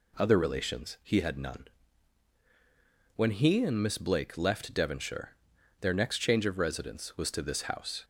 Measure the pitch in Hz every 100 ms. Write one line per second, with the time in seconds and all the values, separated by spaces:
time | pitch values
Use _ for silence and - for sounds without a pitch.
0 | _ - 104 101 71 65 - - - -
1 | - 101 85 69 65 64 - _ _ _
2 | _ _ _ _ _ _ _ _ _ _
3 | _ - 113 101 151 214 220 110 104 -
4 | 85 85 69 - 90 - - - 78 69
5 | - - - _ _ _ _ _ 98 90
6 | 107 - - 113 104 92 82 - - 52
7 | - - 80 - 71 - - - - -